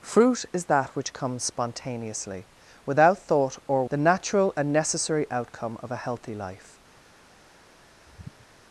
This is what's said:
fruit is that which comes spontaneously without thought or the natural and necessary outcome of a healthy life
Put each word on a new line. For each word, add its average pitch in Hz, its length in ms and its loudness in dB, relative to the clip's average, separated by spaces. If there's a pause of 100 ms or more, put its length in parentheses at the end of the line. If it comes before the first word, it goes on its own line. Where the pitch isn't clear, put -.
fruit 240 500 4
is 180 140 -4
that 139 300 0
which - 180 -6
comes 127 300 -6
spontaneously 117 1040 -8 (400)
without 151 320 6
thought 139 480 0
or 131 220 2
the 143 80 -2
natural 190 580 2
and 147 160 0
necessary 156 580 -2
outcome 117 520 -6
of 123 100 -10
a 120 80 -8
healthy 120 340 -8
life 95 440 -12 (1900)